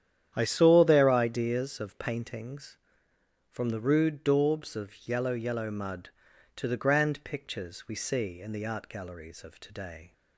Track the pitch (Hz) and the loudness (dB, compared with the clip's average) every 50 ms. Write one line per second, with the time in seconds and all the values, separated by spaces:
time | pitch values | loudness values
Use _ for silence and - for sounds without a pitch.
0 | _ _ _ _ _ _ _ 117 113 - - - 165 165 165 170 170 156 156 143 | _ _ _ _ _ _ _ -2 -2 -2 2 6 8 8 10 10 8 8 8 8
1 | 139 135 127 123 120 120 117 123 117 117 120 123 131 139 - - 110 101 _ _ | 8 6 6 4 2 0 0 -2 -2 0 -2 -2 -4 -6 -8 -10 -10 -10 _ _
2 | - 120 117 117 117 - - 113 110 123 139 143 - - - _ _ _ _ _ | -6 -4 -4 -4 -6 -8 -10 -10 -10 -12 -14 -14 -16 -20 -20 _ _ _ _ _
3 | _ _ _ _ _ _ _ _ _ _ _ - 123 120 113 110 110 131 147 156 | _ _ _ _ _ _ _ _ _ _ _ -4 -2 -2 -2 0 2 2 4 4
4 | 160 160 151 139 _ 143 139 143 147 147 156 156 151 - - 110 104 98 - - | 4 2 -2 -2 _ 2 2 4 4 2 0 -2 -6 -10 -10 -10 -10 -10 -14 -16
5 | - - 120 123 127 127 123 120 113 120 120 113 110 107 104 101 101 98 95 90 | -6 -4 -4 -2 -2 -2 -4 -4 -4 -4 -4 -4 -4 -6 -6 -6 -6 -6 -8 -10
6 | 90 - _ _ _ _ _ _ _ _ _ - - 120 123 110 - 139 143 151 | -12 -18 _ _ _ _ _ _ _ _ _ -8 -4 -4 -4 0 2 2 4 4
7 | 151 151 143 - _ - - 135 _ - - 107 92 85 87 - - - 110 - | 2 0 -2 -6 _ -10 -10 -10 _ -10 -10 -10 -10 -10 -12 -16 -12 -10 -10 -8
8 | - - 135 127 110 95 87 87 95 110 107 104 107 113 113 104 - _ - 104 | -6 -4 -4 -4 -4 -6 -8 -12 -10 -10 -8 -8 -6 -6 -8 -8 -10 _ -14 -12
9 | 92 87 87 85 80 82 82 - - 82 - - - - 101 104 98 87 82 80 | -12 -12 -12 -14 -14 -16 -16 -18 -18 -20 -20 -20 -10 -8 -6 -6 -6 -8 -12 -14
10 | 82 92 _ _ _ _ _ | -18 -20 _ _ _ _ _